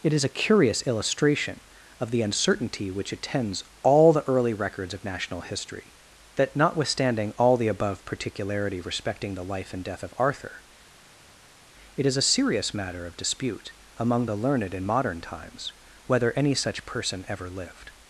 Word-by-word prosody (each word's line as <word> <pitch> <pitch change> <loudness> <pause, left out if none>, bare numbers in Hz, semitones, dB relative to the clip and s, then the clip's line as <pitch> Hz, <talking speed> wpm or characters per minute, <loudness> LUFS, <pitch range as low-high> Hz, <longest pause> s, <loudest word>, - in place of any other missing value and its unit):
It 160 -2 +3
is 150 -2 +3
a 135 - -3
curious 215 -2 +5
illustration 130 +5 +1 0.4
of - - -4
the 120 -1 +1
uncertainty 105 -1 0
which 95 +1 -6
attends 110 - -3 0.2
all 155 +5 +9
the 150 -2 +1
early 125 -3 +2
records 100 -3 -5
of - - -15
national - - -6
history, - - -9 0.4
that, 135 +1 +1
notwithstanding 130 -9 +2
all 125 +1 +6
the 115 -2 0
above 100 -1 -3
particularity 100 -2 -5
respecting 95 +3 -5
the 90 -1 -9
life 95 0 -8
and 90 0 -8
death - - -9
of - - -11
Arthur, - - -2 1.3
it 140 -1 +1
is 135 0 +1
a - - +1
serious 255 - +4
matter 90 -4 -7
of 85 - -14
dispute - - -3 0.3
among 120 +1 +1
the 110 -3 -3
learned 115 -4 -1
in 95 0 -6
modern 110 -4 0
times 85 - -10 0.3
whether 125 -2 +3
any 140 0 +2
such - - -2
person 95 -1 -4
ever 95 -3 -8
lived. 90 -2 -13
110 Hz, 160 wpm, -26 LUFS, 95-135 Hz, 1.3 s, all